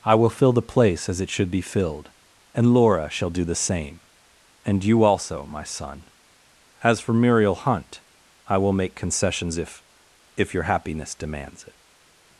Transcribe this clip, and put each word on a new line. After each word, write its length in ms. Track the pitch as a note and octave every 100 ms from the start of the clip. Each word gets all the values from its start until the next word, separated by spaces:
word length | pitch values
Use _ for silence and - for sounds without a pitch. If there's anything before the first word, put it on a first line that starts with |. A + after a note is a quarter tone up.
I 120 | A2+
will 160 | A2+ A#2
fill 220 | - C3+
the 100 | A#2+
place 460 | - - A2+ E2 -
as 120 | F2+
it 80 | F#2+
should 220 | - F#2+
be 100 | F#2+
filled, 480 | - G#2 F2 D2 - _ _ _ _
and 180 | - A#2+
Laura 340 | B2 A#2 F2 D2+
shall 220 | - F2+
do 160 | E2+
the 100 | E2+
same, 460 | E2 - F2+ D2 E2 _ _ _ _ _ _
and 180 | - G2
you 180 | G2+ A2+
also, 420 | G#2+ F#2+ - D#2
my 200 | D2 D2
son. 440 | C#2+ - C#2+ D2 - _ _ _ _ _ _ _
As 160 | A#2 A2
for 140 | -
Muriel 420 | A2+ B2 A#2 G#2
Hunt, 460 | F2+ - G#2+ - - _ _ _ _
I 120 | - G2
will 160 | G2
make 240 | G2 F#2 -
concessions 600 | F2+ - G2 - F2 E2
if, 280 | D#2 - _ _ _ _ _
if 180 | - G2
your 100 | F#2
happiness 520 | E2 F#2 - D#2 D2
demands 480 | - D#2 D2 C#2+ -
it." 120 | - _ _ _ _ _ _